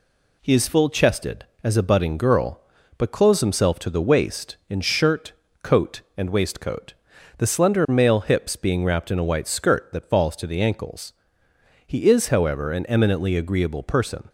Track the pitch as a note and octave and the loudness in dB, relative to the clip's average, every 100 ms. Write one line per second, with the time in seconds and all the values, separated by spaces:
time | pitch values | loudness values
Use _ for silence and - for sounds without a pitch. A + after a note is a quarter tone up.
0 | _ _ _ _ - B2+ - D#3+ D#3 - | _ _ _ _ 2 2 4 2 2 2
1 | C3 - C2+ - - _ A#2 A2 F#2+ G2 | 2 2 -10 -10 -18 _ -2 0 2 2
2 | E2+ D#2+ B2 G#2+ B1 - _ _ _ _ | 2 -2 2 2 0 -8 _ _ _ _
3 | A#2+ - G#3 G3 G#2+ - F#2 E2 - E2 | -6 2 2 4 0 2 0 0 -4 -2
4 | F#2+ D3 - - - - _ G2 F#2+ - | 2 2 0 -8 -14 -20 _ -6 -4 0
5 | D#3 D#3 - _ _ _ - A#2+ - - | 0 0 -8 _ _ _ 0 2 2 -10
6 | _ - F#2 G2+ F2+ - - - - _ | _ -8 -2 -2 -2 -4 -8 -8 -12 _
7 | _ - - - A#2 - F3+ G3+ D#3 B2+ | _ -20 -20 -4 -4 2 2 2 2 4
8 | B2 G#2+ - B2 - - G2 F2+ F2+ E2+ | 4 2 2 -2 -2 -4 -2 0 0 -2
9 | - F#2 E2+ D#2+ - - - A2+ - E2 | -2 -2 0 -2 -4 -2 0 0 -2 -12
10 | _ G2+ D#2+ - E2+ E2+ A2 G2+ - - | _ 0 0 -4 -8 -2 -2 -2 -10 -14
11 | - _ _ _ _ _ _ _ _ B2 | -18 _ _ _ _ _ _ _ _ 0
12 | F#3+ A#3+ - G#2+ E2 C#2+ D2 F2 - A#2 | 4 4 2 2 2 -2 -4 -4 0 2
13 | G#2+ F#2 F#2+ F2+ E2 F#2+ F2 D2+ - C3+ | 2 2 0 -2 -2 -2 -2 -4 -2 -2
14 | A2 - - | -2 -10 -12